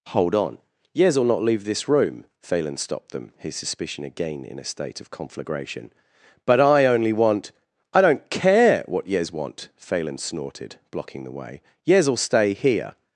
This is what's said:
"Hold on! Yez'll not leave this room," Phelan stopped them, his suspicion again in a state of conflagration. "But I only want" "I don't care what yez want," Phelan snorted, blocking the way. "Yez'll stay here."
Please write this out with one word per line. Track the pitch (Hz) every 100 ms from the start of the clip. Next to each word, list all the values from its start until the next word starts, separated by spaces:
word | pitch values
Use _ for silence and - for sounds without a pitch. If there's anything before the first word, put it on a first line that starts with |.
| -
"Hold | 110 87
on! | 104 85 57 _ _ _
Yez'll | - 185 139
not | 120 104
leave | 113 110
this | 107 104 -
room," | 147 92 60 - _
Phelan | - 87 78 69
stopped | - - _
them, | 65 57 _
his | 80
suspicion | - - - 85 -
again | 71 - 82 73
in | 64 64
a |
state | 67 - 69 -
of | -
conflagration. | - 78 - 67 76 67 - 58 _ _ _ _ _
"But | - 123
I | 143 147
only | 131 120 113
want" | 110 113 104 - _ _ _ _
"I | 190
don't | 190 139 _
care | - 185 202 240 104 -
what | 87 90
yez | 95 82
want," | 80 69 - -
Phelan | _ - 92 78 67
snorted, | - 82 69 - 55 - _
blocking | 87 - 71
the | 65
way. | 67 62 69 _ _
"Yez'll | - 190 143 120
stay | - 117 104
here." | 98 139 101 52 _ _